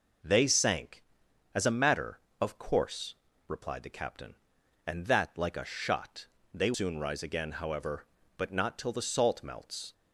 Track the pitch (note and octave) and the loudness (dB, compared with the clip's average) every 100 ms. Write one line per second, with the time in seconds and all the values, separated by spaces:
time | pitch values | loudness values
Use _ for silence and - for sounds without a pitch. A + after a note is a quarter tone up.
0 | _ _ D2+ G#2 C3+ - A#2+ E2 B1 - | _ _ 4 4 6 4 4 0 -4 -20
1 | _ _ _ _ _ G2 A#2+ A#2 C#3+ A#2+ | _ _ _ _ _ 0 2 4 2 2
2 | A#1+ - _ _ G#2+ - - A#2 - - | -2 -10 _ _ -4 -2 2 2 2 -4
3 | - - _ _ _ D#2 - C2 C#2 - | -10 -12 _ _ _ -8 -6 -8 -10 -8
4 | B1+ - A1+ - _ _ _ _ - E2+ | -8 -8 -16 -16 _ _ _ _ -6 -4
5 | F2+ A#2 E2+ - E2+ - - - - F2+ | 4 4 4 -2 -2 -2 -8 -6 0 0
6 | - - - _ _ E2 G2+ B2 F#2 D#2 | -2 -16 -18 _ _ 0 0 2 0 0
7 | D2 D2+ D#2+ E2 D#2 D#2 D#2+ D2+ D2+ D2 | -4 -4 -4 -4 -4 -4 -4 -2 -2 -6
8 | - _ _ - F#2 F#2+ A2 - A#2+ A#2 | -10 _ _ -6 -2 0 -2 -2 -6 -4
9 | - - A#2+ - D2 A#1 - - - _ | -2 4 4 2 -8 -12 -12 -12 -12 _
10 | _ | _